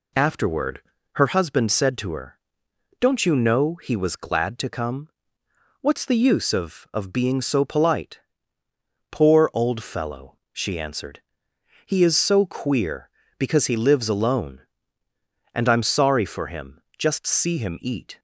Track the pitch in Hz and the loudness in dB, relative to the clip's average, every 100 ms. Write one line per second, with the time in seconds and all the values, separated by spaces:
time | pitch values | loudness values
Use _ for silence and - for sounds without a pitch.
0 | _ 135 147 - 104 80 67 64 _ _ | _ -2 -2 0 -2 -2 -4 -8 _ _
1 | _ - 135 185 165 139 113 - 135 127 | _ 0 2 2 0 0 0 2 0 -2
2 | 92 76 64 _ _ _ _ _ _ _ | -6 -8 -10 _ _ _ _ _ _ _
3 | 247 269 185 143 117 120 151 170 - 110 | 0 2 2 2 4 4 0 -4 -4 -2
4 | 90 - 73 85 87 120 131 - 120 131 | -2 -4 -2 0 -2 -4 -8 -4 -6 -6
5 | 151 _ _ _ _ _ _ _ 277 302 | -12 _ _ _ _ _ _ _ -2 0
6 | - 233 262 208 - 98 82 - - 107 | 0 2 2 2 0 -2 -4 -12 -8 -8
7 | 98 127 123 131 - 139 143 151 165 123 | -4 -2 0 0 0 0 0 2 2 0
8 | - - _ _ _ _ _ _ _ _ | -6 -18 _ _ _ _ _ _ _ _
9 | _ - 151 156 156 113 120 113 - 92 | _ 2 6 6 4 0 -2 -2 -6 -8
10 | 78 67 67 _ _ - - 87 78 73 | -8 -10 -16 _ _ -10 -6 -6 -6 -8
11 | 71 - _ _ _ _ _ _ _ 190 | -12 -18 _ _ _ _ _ _ _ 2
12 | 170 156 - 202 190 - 143 135 85 69 | 4 4 4 2 2 -4 -2 0 0 -6
13 | - _ _ _ 131 156 - 113 120 143 | -12 _ _ _ 0 2 2 0 2 2
14 | 110 101 113 131 73 65 _ _ _ _ | 2 0 0 0 -4 -14 _ _ _ _
15 | _ _ _ _ _ - 117 117 110 - | _ _ _ _ _ -2 2 2 2 2
16 | 139 131 98 - 80 85 67 73 _ _ | 2 2 0 -6 -8 -8 -12 -20 _ _
17 | 151 147 - - 175 165 104 85 - 101 | -2 -2 -2 0 0 -2 -4 -6 -6 -8
18 | - - | -10 -20